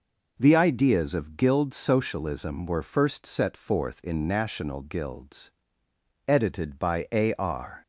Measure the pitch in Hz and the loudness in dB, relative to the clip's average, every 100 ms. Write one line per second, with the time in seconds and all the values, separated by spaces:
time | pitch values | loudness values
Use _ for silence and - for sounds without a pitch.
0 | _ _ _ - 135 160 175 123 139 95 | _ _ _ 4 6 6 4 4 4 4
1 | 73 85 76 78 127 139 147 - - 131 | 2 -2 -6 0 2 4 0 -4 2 2
2 | - 80 78 73 80 71 85 82 - - | 0 -6 -4 -4 -6 -6 -2 -4 -2 0
3 | 143 - - - 101 - - 95 65 - | 0 -2 -8 -2 -2 -4 -2 -2 -2 -8
4 | - 80 78 104 110 - 76 69 71 87 | -6 -2 0 -2 -4 -6 -6 -8 -8 -6
5 | 71 65 67 - - _ _ _ _ _ | -6 -10 -16 -20 -20 _ _ _ _ _
6 | _ _ - 143 104 - 78 69 87 85 | _ _ 0 2 2 -2 -8 -4 -2 -2
7 | - 113 110 - 95 65 - - | -2 0 0 0 -4 -4 -10 -16